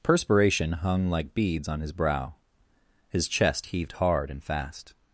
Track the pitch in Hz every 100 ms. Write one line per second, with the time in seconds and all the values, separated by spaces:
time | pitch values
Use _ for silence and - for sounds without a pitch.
0 | - 170 - 104 101 - 80 78 92 92
1 | 92 85 73 - 101 80 76 76 78 78
2 | 78 71 65 - _ _ _ _ _ _
3 | _ 95 82 - 95 73 - 90 80 -
4 | 90 80 69 69 - 76 69 - - _
5 | _